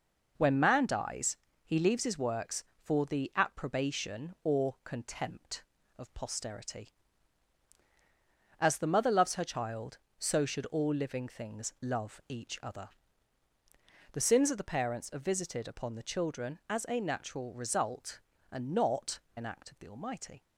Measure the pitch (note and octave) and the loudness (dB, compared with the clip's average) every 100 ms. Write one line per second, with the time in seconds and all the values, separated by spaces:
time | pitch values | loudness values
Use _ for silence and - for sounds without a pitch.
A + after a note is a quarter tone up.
0 | _ _ _ _ D3 C3+ D#3+ C4 - A2 | _ _ _ _ 4 6 6 6 4 0
1 | - A#1+ - - _ _ _ D#3+ F3 A#3+ | -2 -2 -4 -4 _ _ _ 4 6 4
2 | B3+ D#3+ B2 A#2 - - - _ - D3+ | 0 0 0 0 -4 -8 -10 _ 0 2
3 | C#3+ D3 C3+ - F#3 - C#3+ C3 C#3 - | 2 0 0 0 0 -2 -4 -2 -2 -2
4 | - G#2 D#3+ - D#3+ C#3+ C3+ - - B2 | -6 -8 -10 -4 2 2 2 -2 -8 -8
5 | - - C#3+ - _ - _ _ _ - | -8 -6 -6 -6 _ -12 _ _ _ -16
6 | B2 - C3 - A#2 G#2 - A2+ G#2+ _ | -14 -10 -6 -6 -6 -8 -10 -12 -14 _
7 | _ _ _ _ _ _ _ _ _ _ | _ _ _ _ _ _ _ _ _ _
8 | _ _ _ _ _ _ D#3+ - D#3 F#3+ | _ _ _ _ _ _ 2 4 4 4
9 | A#3+ G3 F3+ - C3 B2 A2+ A2+ B2 - | 6 6 4 2 -4 -4 -4 -4 -8 -12
10 | _ _ - D#3 C#3+ - - D#3+ D3+ D3 | _ _ 2 2 2 -2 -2 0 2 2
11 | C#3 B2+ B2 - A2+ G#2+ A2 _ B2 B2 | -2 -4 -6 -8 -10 -8 -10 _ -2 -2
12 | G#2+ - _ A#2+ - - A#2 G2 G2 _ | -2 -12 _ -10 -8 -10 -8 -10 -14 _
13 | _ _ _ _ _ _ _ - _ - | _ _ _ _ _ _ _ -20 _ -20
14 | - D3 - A#3+ C#4+ A3+ - D3 B2 A#2+ | -10 -2 6 8 6 2 -2 0 0 -2
15 | - D3 D#3+ F#3+ F3+ A#2+ - - A#2+ A2+ | -6 -4 -2 -2 -2 -6 -6 -6 -6 -6
16 | - F#3 E3 D3 B2 D#3 - A3 - A#3+ | -4 -2 -2 -2 -6 -6 -4 -4 -2 -2
17 | F#3 C3+ - C#3 B2 A#2+ A#2+ F#3+ A2 B2 | 0 -4 -4 -8 -8 -6 -2 0 0 -2
18 | - - _ _ _ C3 B2 G3 B2 C3 | -12 -16 _ _ _ -6 -2 2 2 2
19 | - - _ - A#2 - - - E2+ G#2+ | -4 -12 _ -10 -10 -10 -16 -18 -16 -10
20 | A3 B3+ - C#3 _ | -8 -8 -12 -16 _